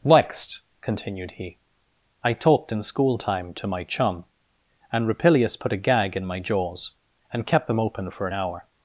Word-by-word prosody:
"Next," - - +5 0.2
continued 95 -2 -5
he, 90 -1 -12 0.6
"I 120 -1 +3
talked 150 -1 +3
in 105 -1 -2
school 130 +2 +2
time 90 -1 -3
to - - -6
my 90 -2 -4
chum; 95 -8 -1 0.7
and 115 0 +1
Rupilius 120 +1 +5
put - - -4
a - - +2
gag 95 0 +2
in 95 - -3
my 90 0 -5
jaws, 90 -3 -1 0.4
and - - -4
kept - - +2
them 115 -2 +1
open 95 -4 -3
for 95 +1 -5
an 95 - -6
hour." 90 -3 -5
100 Hz, 175 wpm, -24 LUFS, 90-115 Hz, 0.7 s, Next